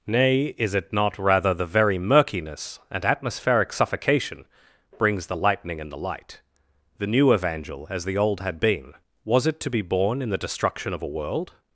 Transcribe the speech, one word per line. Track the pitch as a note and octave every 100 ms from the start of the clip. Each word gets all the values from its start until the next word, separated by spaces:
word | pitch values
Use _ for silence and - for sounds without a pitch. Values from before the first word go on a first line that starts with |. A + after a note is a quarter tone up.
| -
Nay | A2+ C3 C3 C#3+ -
is | A2
it | G2 -
not | G#2 G#2 -
rather | G2 F#2+ F#2+
the | F2
very | F2 G#2 G#2+ F#2
murkiness, | F#2 C#3+ - F#2+ D#2 D2+ - - _
and | F#2+
atmospheric | F#2+ C#3+ B2+ - - A#2+ F#2+
suffocation, | - A#2 F#2+ - C#3+ - C#2 - _ _ _ _ -
brings | G#2+ G2+ F2
the |
lightning | F2 G2+ G2 F2 D#2+
and | D#2
the | C#2+
light? | F#2 D#2+ - - _ _ _ _ _ _
The | G2+
new | A#2+ C#3+
Evangel, | G#2+ F2 D#2+ D2+ C#2+ D#2
as | F#2+
the | E2+ F#2+
old | G#2+ F#2+
had | F#2+ E2
been, | A2 E2+ C2 - _ _
was | G#2+ B2
it | C#3 D#3
to | C3
be | A#2
born | F2 F#2 G2 C3
in | B2+
the | G2
Destruction | F#2 - F#2+ - G#2+
of | F2
a | D#2
World? | D2+ D2+ B2+ F3+ _ _